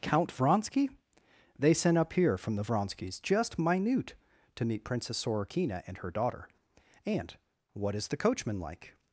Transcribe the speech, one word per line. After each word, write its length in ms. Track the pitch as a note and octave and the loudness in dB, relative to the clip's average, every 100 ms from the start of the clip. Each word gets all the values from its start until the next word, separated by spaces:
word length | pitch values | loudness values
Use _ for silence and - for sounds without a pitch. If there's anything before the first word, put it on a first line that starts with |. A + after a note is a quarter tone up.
"Count 300 | - D3+ - | 2 0 0
Vronsky? 580 | - C3 G3+ - C4+ C#4 - _ _ _ _ _ - | 0 4 4 2 0 0 -4 _ _ _ _ _ 2
They 160 | C#3+ | 4
sent 240 | E3 F3 E3+ | 6 4 4
up 160 | D#3+ | 2
here 240 | - E3+ F#2 | 2 2 2
from 180 | - | -2
the 80 | G#2 | -4
Vronskys 580 | G#2+ A2 G2+ - F#2 - | 0 0 -2 -6 -10 -10
just 380 | - G3+ A#3 - | 0 0 0 0
minute, 560 | E3 F#3 G#3 B3+ - - _ _ _ | 0 2 2 -2 -4 -14 _ _ _
to 100 | - | -4
meet 180 | A#2 A2 | -2 -2
Princess 400 | - A#2+ - A2+ | -4 -4 -4 -6
Sorokina 600 | B2+ G#2+ G2+ F3 D#3+ F2+ - | -2 -2 -2 -2 -2 -4 -8
and 120 | F#2+ | -10
her 120 | F#2 | -6
daughter. 380 | G#2 A#2 - - _ _ _ _ _ | -2 -2 -4 -18 _ _ _ _ _
And 300 | - F#3+ - - _ _ _ | -4 -4 -4 -16 _ _ _
what 220 | - G2+ | -4 -4
is 120 | G#2 - | -4 -4
the 100 | C#3 | 0
coachman 420 | A3 B3+ - G#2 | 0 0 -4 -6
like?" 360 | D#2 F2 - _ _ | -8 -12 -18 _ _